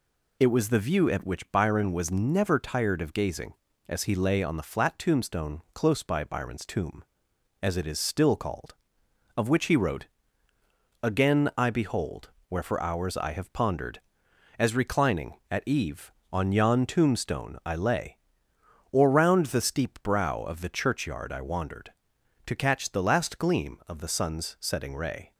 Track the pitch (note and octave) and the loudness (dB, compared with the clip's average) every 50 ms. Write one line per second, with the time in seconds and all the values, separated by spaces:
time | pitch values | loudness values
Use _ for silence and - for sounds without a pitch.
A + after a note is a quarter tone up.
0 | _ _ _ _ _ _ _ _ C3 B2+ A2+ B2+ G#2 G#2 A#2+ A2 G2 B2+ F3+ G3+ | _ _ _ _ _ _ _ _ 4 4 4 2 2 2 0 0 2 2 2 2
1 | E3+ B2 - F#2+ - F#2 F2+ - - _ - G2 G#2 A2 G#2+ G#2+ G#2 F#2+ F2 F2 | 2 2 2 0 -2 -4 -6 -6 -6 _ 2 2 2 4 2 2 2 0 0 -2
2 | F2 E2 F#2 G2 G#2 C3 D#3+ G3 G#3 G3+ E3 B2 - - - B2 A#2 G#2 F#2 D#2+ | -2 -2 -2 0 0 0 0 0 2 2 0 0 0 -4 -2 0 0 0 0 -2
3 | E2+ D#2 - G#2 G2+ F#2+ D#2+ - - - - _ _ _ _ _ _ - - E2+ | -4 -4 -2 -2 -2 0 -2 -4 -10 -12 -14 _ _ _ _ _ _ -8 -6 -4
4 | - - G2+ F2+ F#2 F#2+ G2 G2 F#2 C#2+ E2 D#2 - - - - B2 D#3+ - - | -2 -2 0 2 2 2 2 2 0 -2 -4 -6 -8 -6 -2 0 0 0 -2 -2
5 | - F3+ D#3+ C3 A2 - - E2+ D#2 D2+ D2 D#2 - _ _ - - D#3 D3+ - | 0 2 2 2 0 -2 -4 -4 -4 -4 -8 -10 -14 _ _ 0 2 2 2 2
6 | - - F2 D2+ D2+ - - C#2+ C2+ A#1+ - - - - - A2 F2+ - - - | -2 -4 -4 -4 -4 -4 -6 -8 -8 -8 -10 -12 -14 -6 -4 -4 -4 -4 -8 -14
7 | - _ _ _ _ _ _ _ _ _ _ _ - G2 F2 F2+ D#2+ D#2 D2+ - | -20 _ _ _ _ _ _ _ _ _ _ _ -4 -2 -2 -2 -4 -4 -6 -4
8 | - - - - D#3 D3 A2 - - - - - - - - _ _ _ _ _ | -6 -2 2 4 4 4 4 2 -4 -10 -10 -10 -16 -20 -20 _ _ _ _ _
9 | _ _ _ _ _ _ _ - G#2+ A#2 D3+ E3+ - - F3 C3 F#2+ D#2 C#2 C2 | _ _ _ _ _ _ _ -4 0 2 2 0 4 2 2 2 4 0 -2 -4
10 | - _ _ _ _ _ _ _ _ _ _ _ _ _ _ _ _ _ _ _ | -8 _ _ _ _ _ _ _ _ _ _ _ _ _ _ _ _ _ _ _
11 | - A#2 G2+ A2 C3+ C#3+ D3 D3 D3 C#3+ - - B2 A#2+ A2+ B2 G#2 - - G2+ | -4 -2 2 4 4 6 6 4 2 2 2 0 0 0 0 -2 -4 -2 -2 -4
12 | D#2 - - - - - _ _ _ _ F#2 F2 - - G#2+ - - E2+ E2+ E2+ | -4 -4 -8 -12 -16 -20 _ _ _ _ -6 -6 -4 -4 -4 -4 -2 -4 -2 -2
13 | F2+ F#2 - - - D#2 - F#2+ F#2 _ _ - A#2+ G#2+ F2+ C#2+ C2 A#1+ G#1+ - | -4 -4 -4 -4 -4 -4 -6 -6 -8 _ _ 0 0 0 0 -2 -4 -8 -10 -14
14 | _ _ _ _ _ _ _ _ _ _ - - A#2 A2+ A2 B2+ B2 - - - | _ _ _ _ _ _ _ _ _ _ -2 0 0 2 2 0 -2 0 2 2
15 | C#3+ C3 G2 D#2+ C2+ A1+ - _ _ _ - G#2+ - - C#3+ D3 G#2 D2+ C#2+ - | 2 2 2 0 -2 -8 -14 _ _ _ -6 -4 -2 0 0 0 0 -2 -6 -10
16 | - - _ _ _ _ - F#2 F#2+ F#2+ G2 G#2+ G#2+ A2+ A#2+ B2+ B2+ - - F3+ | -18 -20 _ _ _ _ -2 0 2 4 4 4 4 4 4 4 2 2 4 4
17 | D#3+ D3 A#2+ - - - D#2+ C2 A1+ A#1 - - _ E2 E2 E2 F#2 A#2 A#2+ E2+ | 4 4 4 0 -2 -4 -6 -6 -6 -10 -14 -10 _ -6 -4 -2 0 0 -2 -2
18 | - - _ _ _ _ _ _ _ _ _ _ _ _ _ _ _ _ - C3 | -4 -10 _ _ _ _ _ _ _ _ _ _ _ _ _ _ _ _ 4 6
19 | C#3 C#3 C3 D3+ E3 F3 F#3 F#3 E3 B2 - A#2+ - - - - B2+ - _ - | 6 8 8 6 6 6 6 4 2 2 0 0 0 0 0 0 -2 -2 _ -8
20 | _ G2+ G2+ G#2 F#2 D2+ B1 A1+ A1 - E2+ E2+ F2+ E2+ - - - C3+ A2+ - | _ 0 2 2 2 0 -2 -4 -6 -8 -8 -6 -8 -6 -6 -2 -2 -2 -2 -2
21 | - - C2+ - - - C2 C2 - - E3+ F3 D#3+ C3+ - - - - _ _ | -6 -8 -8 -8 -8 -8 -8 -8 -6 -4 -4 -4 -4 -6 -10 -14 -16 -20 _ _
22 | _ _ _ _ _ _ _ _ _ - A#2+ - - C#3 C3+ - - - - G2+ | _ _ _ _ _ _ _ _ _ -8 -6 -2 0 0 0 0 -4 -4 -2 0
23 | F2+ G2+ C3+ F3 D#3+ - - _ - F3 F3 A2+ D2 C#2+ - _ - - E2+ D2+ | 2 4 2 2 2 -2 -6 _ 0 0 0 0 0 -4 -10 _ -12 -12 -10 -8
24 | E2+ E2 - - G2+ E2 D#2+ E2 - - - _ - - - E2+ - C#2 C#2 D2 | -6 -6 -4 -2 -2 -2 -2 -6 -8 -10 -12 _ -6 -4 -4 -4 -6 -8 -8 -6
25 | D#2+ C#2+ - - - _ _ | -6 -6 -6 -8 -14 _ _